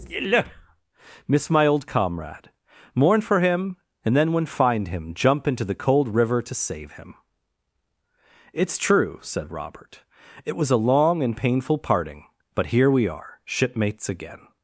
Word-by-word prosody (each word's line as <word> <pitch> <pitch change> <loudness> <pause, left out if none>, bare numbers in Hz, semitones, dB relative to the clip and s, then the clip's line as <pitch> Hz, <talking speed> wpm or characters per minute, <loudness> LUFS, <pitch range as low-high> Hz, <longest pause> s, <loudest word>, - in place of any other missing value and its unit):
Miss 145 +3 +1
my 155 -2 +5
old 145 -2 +2
comrade. 85 -4 -4 0.5
Mourn 165 - +5
for 210 -2 +2
him, 180 +1 0 0.3
and 115 +3 +1
then 155 +3 +3
when 165 -1 +1
find 120 -8 0
him 85 -2 -8
jump 135 - +2
into 135 -4 -1
the 100 - -4
cold 135 +3 +2
river 120 +2 +1
to 120 +2 -11
save 75 - -5
him." - - -18 1.4
"It's - - -1
true," - - +3
said - - -7
Robert, - - -13 0.4
"it - - -5
was 155 -4 -1
a 120 -3 +2
long 150 +5 +4
and 115 -4 -1
painful 130 +5 0
parting, 75 - -2 0.3
but - - -2
here 130 +3 +4
we 125 -6 +3
are, 85 - -13
shipmates 110 -5 -2
again. 95 -3 -10
130 Hz, 150 wpm, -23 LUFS, 105-150 Hz, 1.4 s, my